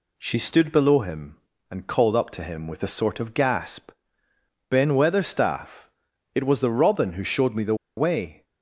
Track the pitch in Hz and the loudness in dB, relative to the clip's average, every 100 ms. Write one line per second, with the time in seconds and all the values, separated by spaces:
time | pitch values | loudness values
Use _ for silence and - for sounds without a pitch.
0 | _ _ - 117 - 165 156 151 139 143 | _ _ -4 -2 2 2 4 4 4 4
1 | 95 78 73 78 _ _ _ 92 - - | 2 -8 -12 -18 _ _ _ -12 -4 2
2 | 113 113 - - 85 80 80 - 98 - | 2 2 -2 -8 -10 -8 -10 -4 -4 0
3 | 110 - 110 113 131 107 - - - _ | -2 -2 -6 -2 0 0 -4 -6 -8 _
4 | _ _ _ _ _ _ _ 131 143 135 | _ _ _ _ _ _ _ 2 2 2
5 | 156 196 175 - 107 69 - - _ _ | 2 2 -2 0 0 -2 -10 -20 _ _
6 | _ _ _ - 131 139 123 117 165 208 | _ _ _ -4 0 0 0 2 2 2
7 | 107 87 95 - 131 110 107 110 _ - | -2 -2 -4 0 0 -2 -2 -4 _ -4
8 | 160 143 85 78 _ _ | -2 -2 -6 -14 _ _